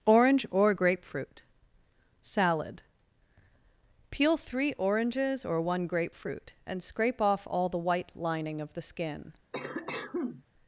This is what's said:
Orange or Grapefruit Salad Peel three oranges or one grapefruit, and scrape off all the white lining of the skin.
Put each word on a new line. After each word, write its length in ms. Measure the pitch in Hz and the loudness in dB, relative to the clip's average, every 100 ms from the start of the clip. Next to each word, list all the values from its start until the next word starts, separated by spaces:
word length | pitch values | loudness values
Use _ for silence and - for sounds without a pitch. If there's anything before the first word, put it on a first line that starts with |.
| - | 8
Orange 400 | 226 254 277 - | 8 8 4 2
or 240 | 190 208 | 4 4
Grapefruit 680 | 190 180 185 - 143 127 - _ _ _ _ _ _ _ _ | 4 2 2 -4 -8 -8 -14 _ _ _ _ _ _ _ _
Salad 640 | - 220 180 160 - - _ _ _ _ _ _ _ _ _ _ _ _ _ | -6 2 2 2 -2 -10 _ _ _ _ _ _ _ _ _ _ _ _ _
Peel 280 | - 294 320 | 0 2 2
three 340 | - 247 285 - | -2 -2 -2 0
oranges 680 | 190 214 240 254 269 269 | 0 0 0 -2 -2 -2
or 160 | 175 165 | -2 -2
one 260 | 165 180 175 | 0 -2 -2
grapefruit, 680 | 175 170 - 185 - - _ - | -2 -2 -6 -10 -10 -12 _ -10
and 160 | 185 | -8
scrape 380 | - - 233 247 | -8 -2 -2 2
off 260 | 208 196 - | 2 2 -2
all 220 | 180 180 | -2 0
the 100 | 175 | 0
white 320 | 170 180 - | 0 -2 -4
lining 480 | - 165 160 156 151 | -6 -4 -2 -4 -6
of 100 | 151 | -8
the 100 | - | -10
skin. 520 | - - 160 151 - - _ - - - 330 - - 349 277 - _ _ | -10 -6 -6 -6 -14 -20 _ -12 -10 -10 -8 -10 -8 -6 -6 -8 _ _